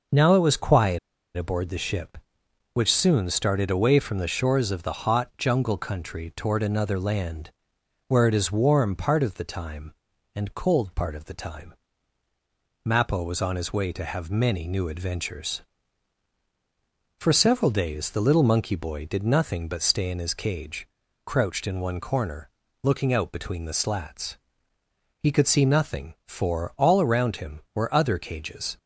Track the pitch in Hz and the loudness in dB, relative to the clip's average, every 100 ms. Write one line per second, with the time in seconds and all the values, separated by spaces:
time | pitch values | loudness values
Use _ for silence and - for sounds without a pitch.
0 | _ 139 160 190 165 - - 139 104 87 | _ 4 6 6 6 2 6 6 6 0
1 | _ _ _ 90 85 90 90 90 - 95 | _ _ _ -6 -2 -2 -2 -6 -4 -6
2 | - - _ _ _ _ _ - 113 - | -6 -16 _ _ _ _ _ 0 2 4
3 | 185 143 90 - 107 98 98 92 117 143 | 4 4 2 0 0 2 0 2 4 4
4 | - 98 85 - 127 135 107 92 - - | 2 -4 -4 0 0 2 0 -2 -4 -4
5 | - 113 123 - 131 127 117 98 - 95 | 0 0 0 -4 0 0 0 -2 -4 -8
6 | 85 82 82 - 110 107 104 104 104 95 | -8 -10 -10 -6 -2 0 0 0 0 -2
7 | 98 104 85 80 76 _ _ _ _ _ | -2 -2 -4 -8 -12 _ _ _ _ _
8 | _ 127 117 107 95 104 131 147 110 92 | _ 4 4 4 0 2 4 4 2 0
9 | - 156 123 - 87 - 82 76 76 - | 0 2 0 -2 -8 -8 -8 -10 -12 -18
10 | _ _ _ - 104 - 180 165 98 - | _ _ _ -8 -6 -2 0 2 0 -4
11 | 82 76 - 78 87 76 80 - _ _ | -4 -6 -12 -10 -10 -10 -16 -20 _ _
12 | _ _ _ _ _ _ _ _ 110 117 | _ _ _ _ _ _ _ _ 0 2
13 | 120 95 85 90 92 90 87 104 95 85 | 2 -2 -2 -2 -2 -2 -4 -4 -4 -4
14 | 87 95 82 107 123 92 82 95 87 80 | -8 -8 -4 0 0 0 -4 -2 -2 -4
15 | 92 87 - - - - - _ _ _ | -4 -4 -6 -8 -8 -8 -12 _ _ _
16 | _ _ _ _ _ _ _ _ _ _ | _ _ _ _ _ _ _ _ _ _
17 | _ _ 165 - 220 247 160 104 85 76 | _ _ 2 4 4 4 2 0 -2 -4
18 | - 107 110 160 127 113 - 85 82 76 | -6 0 4 4 4 4 0 -4 -4 -6
19 | 80 98 104 147 - 87 85 85 - - | -4 -4 0 0 0 -4 -4 -4 0 0
20 | 90 90 87 - 110 85 73 - - _ | -2 -4 -6 -4 -6 -6 -10 -12 -14 _
21 | _ _ - 139 101 - 104 92 90 90 | _ _ -4 0 0 -2 -6 -4 -4 -4
22 | - 135 101 76 - _ _ _ 131 139 | -4 -4 -4 -8 -16 _ _ _ -2 0
23 | 131 120 85 82 - 87 80 - - 101 | 0 0 -2 -6 -6 -6 -6 -4 -4 -4
24 | 76 - - - _ _ _ _ _ _ | -6 -12 -12 -12 _ _ _ _ _ _
25 | _ _ 151 147 143 147 135 147 - 69 | _ _ 2 2 4 4 4 4 0 -8
26 | 76 - - - 90 85 85 - 143 196 | -10 -18 -18 -4 -2 0 -4 2 4 4
27 | 143 117 123 - 76 76 _ - 113 147 | 4 2 0 -2 -10 -12 _ -4 2 2
28 | 139 90 - 80 78 - - - | 2 -2 -4 -8 -10 -10 -10 -10